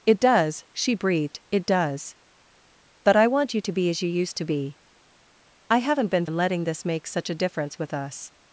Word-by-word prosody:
"It 220 -3 +5
does," 215 -12 +4
she 250 - 0
breathed, 170 -7 -1
"it 200 -2 +1
does." 170 -7 -1 0.9
"But 200 0 +7
I 215 +1 +8
want 275 0 +1
you 215 - 0
to 200 -1 -4
be 180 -1 0
as 170 -1 -2
you 175 - -1
used 175 +1 -2
to 170 - -3
be! 145 -2 -4 0.9
I 230 - +6
haven't 265 -2 +1
been 180 -2 +1
in 160 0 -5
letting 175 -1 0
this 165 +2 -4
make 165 -2 -3
such 175 - -4
a 170 - -3
difference 155 -4 -4
with 155 -2 -7
us." 140 -2 -7
175 Hz, 205 wpm, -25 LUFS, 160-205 Hz, 0.9 s, I